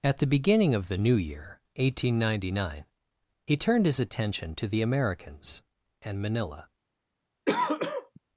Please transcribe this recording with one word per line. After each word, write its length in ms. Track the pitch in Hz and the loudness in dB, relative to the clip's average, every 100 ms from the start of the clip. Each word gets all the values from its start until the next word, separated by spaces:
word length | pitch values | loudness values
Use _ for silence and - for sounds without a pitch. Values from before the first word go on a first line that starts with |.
At 140 | 139 - | 0 0
the 80 | |
beginning 480 | 139 139 160 220 185 | 2 2 4 4 4
of 140 | 110 92 | 2 0
the 100 | 92 | 0
new 160 | 110 | 4
year 480 | 120 80 71 - - _ | 4 2 -8 -16 -20 _
(eighteen 420 | - 131 127 123 117 | -2 -2 0 0 0
ninety 340 | 110 107 92 | 0 0 -2
nine), 340 | 98 92 76 - _ _ _ _ _ | -2 -2 -6 -16 _ _ _ _ _
he 100 | - | -2
turned 300 | 147 - 240 | 0 4 4
his 140 | 175 131 | 4 2
attention 560 | 117 - 107 - 85 | -2 -2 -2 -2 -6
to 120 | 80 104 | -6 -2
the 140 | 110 | 0
Americans, 800 | 110 135 120 87 - 73 - - _ _ _ _ | 2 2 0 -4 -10 -12 -12 -12 _ _ _ _
and 180 | 107 101 | -8 -4
Manila. 520 | 104 113 95 73 - _ _ _ _ _ _ _ - 960 988 311 571 587 - - _ | -2 -2 -4 -8 -20 _ _ _ _ _ _ _ -2 0 -2 -2 -4 -8 -12 -20 _